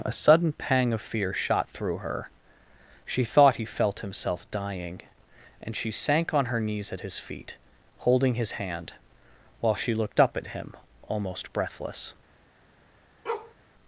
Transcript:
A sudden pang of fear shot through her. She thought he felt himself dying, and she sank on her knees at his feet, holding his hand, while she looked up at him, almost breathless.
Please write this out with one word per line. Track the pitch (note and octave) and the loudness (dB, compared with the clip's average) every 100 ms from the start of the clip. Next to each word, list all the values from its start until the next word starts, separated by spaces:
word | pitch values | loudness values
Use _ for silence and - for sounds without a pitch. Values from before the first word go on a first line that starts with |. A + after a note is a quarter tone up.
A | - | 2
sudden | - - E3 E3+ | 4 8 6 4
pang | - - C3 B2 | -2 0 2 2
of | A2+ | 0
fear | - A2 F#2+ | -2 -2 -2
shot | - - G#2 - | -2 0 0 0
through | - G2+ F2+ | -4 -4 -2
her. | F2+ D2 - - _ - - - - - | -4 -6 -8 -18 _ -20 -20 -20 -20 -20
She | - - | -6 -2
thought | A#2+ - C#3+ B2 | 2 6 6 6
he | |
felt | G#2+ - G#2+ - | -8 0 0 0
himself | G2+ - G2 F2+ - | -6 -4 -4 -4 -6
dying, | G#2 G2+ F#2 F2 F2 - _ _ - - - | -6 -4 -6 -8 -10 -16 _ _ -20 -20 -14
and | - | -8
she | G#2+ A2 | -6 -4
sank | - - D3+ E3 | -2 2 2 2
on | D3+ | 0
her | B2 A#2+ | 0 -2
knees | G#2+ G#2 G2+ | -2 -2 -4
at | F#2+ | -6
his | G2 - | -4 -6
feet, | - E2+ - - _ _ _ _ | -6 -12 -12 -16 _ _ _ _
holding | - B2+ C3 | 2 4 4
his | A#2+ A2+ | 2 -2
hand, | - F#2+ E2+ E2+ - _ _ - - - _ | -2 -6 -6 -8 -16 _ _ -20 -20 -20 _
while | A2+ | 0
she | G#2 - | 0 0
looked | A2 G#2+ - | 0 0 4
up | C3 | 2
at | - - | 2 -8
him, | - E2 - - - | -10 -10 -14 -20 -20
almost | - G#2+ F#2+ F2+ - | -6 -4 -2 -6 -4
breathless. | G#2+ F#2 - - - - - _ _ _ _ _ _ _ _ _ _ - A#4 - _ _ _ | -2 -2 -4 -6 -4 -6 -10 _ _ _ _ _ _ _ _ _ _ -6 -6 -8 _ _ _